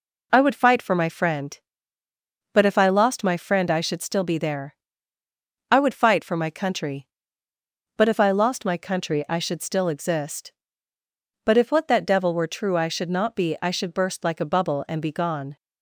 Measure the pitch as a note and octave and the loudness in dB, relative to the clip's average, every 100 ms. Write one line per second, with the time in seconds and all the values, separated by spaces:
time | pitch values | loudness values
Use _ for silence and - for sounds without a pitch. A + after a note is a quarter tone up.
0 | _ _ _ B3 C#4 - B3 B3 - F3+ | _ _ _ 4 4 4 4 4 0 -2
1 | E3 - F3 D3+ C#3+ - _ _ _ _ | -2 -2 -2 -2 -8 -14 _ _ _ _
2 | _ _ _ _ _ G#3+ G3+ G3+ F#3+ F#3+ | _ _ _ _ _ 2 4 4 4 4
3 | A#3 - F#3+ F3 - G3 F3 D#3+ E3+ E3+ | 2 2 -2 -2 0 0 2 0 -2 -6
4 | - G3+ F3 E3 D#3+ C#3+ C#3 _ _ _ | -4 -4 -2 -2 -2 -6 -10 _ _ _
5 | _ _ _ _ _ _ _ C4 C#4+ - | _ _ _ _ _ _ _ 2 2 2
6 | A#3 F#3+ - E3+ D#3+ - F#3+ F3+ D3 C#3 | 2 2 0 -4 -4 -4 -4 -4 -6 -8
7 | - _ _ _ _ _ _ _ _ - | -14 _ _ _ _ _ _ _ _ 0
8 | A3 A3 G3+ G3 A3+ C4 G3 F3 - F#3 | 2 4 2 4 0 0 -4 -4 -4 -6
9 | - D3 D3 E3+ - E3 - G3 F3+ D3 | -2 -4 -2 -6 -4 -8 -4 -2 -2 -2
10 | - D#3+ D3 - - _ _ _ _ _ | -4 -4 -4 -12 -16 _ _ _ _ _
11 | _ _ _ _ - A3 A#3 D#4 D#4+ A#3 | _ _ _ _ 2 2 4 0 2 0
12 | F3 F#3+ F3+ E3+ E3 - G3+ F3 E3 - | 2 0 2 0 -4 -4 -2 0 -2 -4
13 | F3 F3+ G3+ - E3+ D3+ F3 F3+ F#3 F3+ | -4 -2 -2 -2 -4 -2 -4 -4 -6 -2
14 | F#3 - F3 E3 D3+ F#3 F3 C#3+ - D#3+ | -4 -2 -6 -4 -2 -2 0 -4 -4 -6
15 | D#3 D3 E3+ D3+ C#3 C#3+ _ _ | -4 -4 -4 -4 -8 -14 _ _